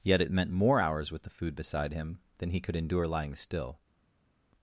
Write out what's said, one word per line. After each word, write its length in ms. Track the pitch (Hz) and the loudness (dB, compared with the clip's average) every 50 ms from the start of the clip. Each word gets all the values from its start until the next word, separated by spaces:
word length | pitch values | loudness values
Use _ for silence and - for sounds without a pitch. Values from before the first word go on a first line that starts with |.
| - | 6
Yet 180 | 95 95 90 | 6 6 6
it 100 | 90 73 | 4 2
meant 200 | 90 92 90 - | 2 2 2 2
more 280 | 90 92 101 120 139 123 | 2 4 4 6 6 4
hours 340 | 87 80 78 78 76 - | 4 2 0 0 -2 -4
with 120 | 78 78 - | -8 -8 -10
the 60 | - | -12
food 240 | - - 87 82 73 | -8 -4 -4 -4 -4
beside 380 | 71 76 - - 76 73 73 | -6 -8 -4 -2 -2 -2 -2
him 280 | 76 80 78 80 87 90 _ _ _ - | -4 -4 -6 -6 -8 -10 _ _ _ -8
than 120 | 90 87 | -6 -2
he 100 | 90 92 | -2 -2
could 160 | - - 85 | -4 -2 -4
endure 300 | 82 82 78 90 87 85 | -2 -2 0 0 0 0
lying 300 | 80 80 80 76 71 69 | 0 0 -2 -4 -4 -8
still. 440 | - - - - 82 65 62 - _ _ _ _ _ _ _ _ _ _ _ _ _ _ _ _ _ | -10 -8 -6 -6 -6 -6 -6 -10 _ _ _ _ _ _ _ _ _ _ _ _ _ _ _ _ _